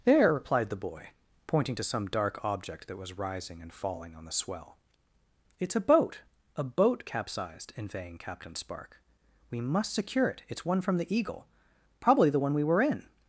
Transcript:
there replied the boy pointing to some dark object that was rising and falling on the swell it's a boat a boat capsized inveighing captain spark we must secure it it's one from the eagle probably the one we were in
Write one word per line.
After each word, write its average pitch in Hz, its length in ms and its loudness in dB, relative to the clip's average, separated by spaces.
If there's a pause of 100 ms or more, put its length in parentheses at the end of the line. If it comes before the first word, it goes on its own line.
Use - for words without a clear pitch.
there 247 300 6
replied 127 360 0
the 104 60 -4
boy 85 340 -8 (360)
pointing 139 300 2
to 107 100 -4
some 104 240 -2
dark 104 360 0
object 95 440 -4
that 98 80 -8
was 92 220 -12
rising 92 440 -6
and 85 100 -14
falling 82 440 -6
on 80 80 -16
the 80 80 -12
swell - 460 -8 (800)
it's 180 180 -6
a 226 40 2
boat - 420 4 (340)
a 147 80 -4
boat 214 400 2
capsized - 720 -8
inveighing 90 420 -8
captain 87 380 -12
spark - 480 -12 (460)
we 120 100 -4
must 147 320 0
secure 220 380 0
it - 180 -10
it's - 160 -10
one 185 160 2
from 185 160 0
the 175 200 0
eagle 190 320 -4 (520)
probably 233 300 8
the 139 100 4
one 139 140 2
we 147 100 2
were 165 160 4
in 262 300 0 (180)